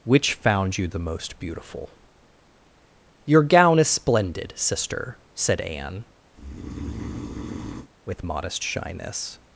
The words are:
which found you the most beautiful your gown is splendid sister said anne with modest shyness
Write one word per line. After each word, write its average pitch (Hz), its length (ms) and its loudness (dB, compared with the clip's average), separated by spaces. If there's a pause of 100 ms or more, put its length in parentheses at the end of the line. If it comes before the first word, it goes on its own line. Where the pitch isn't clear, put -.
which 131 300 4
found 98 460 0
you 95 80 0
the 90 100 -6
most 82 400 -8
beautiful - 540 -12 (1300)
your 151 160 8
gown 170 360 8
is 151 100 6
splendid 101 680 0
sister - 600 -4 (160)
said - 260 0
anne 85 460 -8 (2000)
with - 180 -8
modest 85 400 -6
shyness - 760 -8 (160)